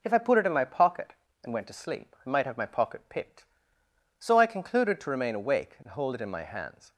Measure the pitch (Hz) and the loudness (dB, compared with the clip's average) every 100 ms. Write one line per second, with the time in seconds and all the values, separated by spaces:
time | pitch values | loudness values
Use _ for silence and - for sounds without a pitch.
0 | - 233 233 226 190 147 127 - 175 - | 2 0 4 4 4 0 -2 4 4 4
1 | - - _ _ - 113 98 117 - 147 | -12 -14 _ _ -6 -6 -6 -12 -8 -8
2 | - _ 131 139 131 117 107 - 113 - | -10 _ -2 -2 -2 -4 -4 -2 -2 -4
3 | _ - - _ _ _ _ _ _ _ | _ -10 -10 _ _ _ _ _ _ _
4 | _ _ - 226 226 202 175 240 220 196 | _ _ 2 4 4 0 -2 0 0 -2
5 | - 131 123 107 110 127 - - - 95 | -4 -4 -2 -4 -2 -2 -2 -18 -14 -6
6 | 135 123 104 87 78 104 76 - - | -6 -4 -6 -8 -8 -10 -12 -14 -20